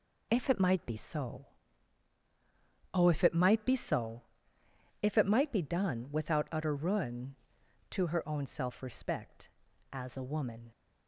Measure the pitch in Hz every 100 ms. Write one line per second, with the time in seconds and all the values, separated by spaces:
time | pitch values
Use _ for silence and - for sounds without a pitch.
0 | _ _ _ 240 - - 185 185 - 110
1 | - 156 123 - - _ _ _ _ _
2 | _ _ _ _ _ _ _ _ _ 180
3 | 175 165 180 165 180 220 - 262 - 139
4 | 113 117 _ _ _ _ _ _ _ _
5 | 208 - 190 220 294 202 156 170 196 117
6 | 131 147 - 151 - 156 156 143 165 208
7 | 127 120 127 - _ _ _ _ _ -
8 | 175 170 - 151 139 - 127 - 127 -
9 | - 143 - - - _ _ _ - 135
10 | 127 135 131 151 127 113 117 _ _ _